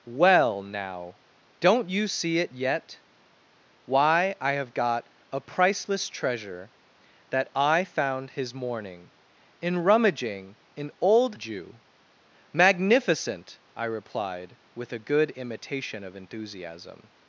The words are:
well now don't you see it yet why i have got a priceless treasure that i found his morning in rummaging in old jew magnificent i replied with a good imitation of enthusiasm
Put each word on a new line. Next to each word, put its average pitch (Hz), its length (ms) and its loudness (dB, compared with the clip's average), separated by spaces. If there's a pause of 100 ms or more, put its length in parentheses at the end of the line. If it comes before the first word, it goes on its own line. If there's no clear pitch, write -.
well 127 580 4
now 95 560 -8 (400)
don't 190 300 4
you 202 180 0
see 165 320 -2
it 170 140 -2
yet 127 480 -4 (840)
why 160 560 2
i 139 120 0
have 139 200 -6
got 120 360 -2 (220)
a 135 80 -4
priceless 196 720 0
treasure 107 640 -6 (580)
that 135 260 -2
i 151 280 4
found 135 480 -2
his 123 220 -6
morning 107 580 -8 (500)
in 180 180 -2
rummaging 139 800 2 (180)
in 147 240 -10
old 220 380 4
jew 104 480 -10 (720)
magnificent 180 1040 2 (160)
i 117 100 -6
replied 104 720 -6 (180)
with 120 180 -10
a 117 60 -8
good 147 320 0
imitation 123 720 -10
of 92 140 -12
enthusiasm 92 960 -14 (180)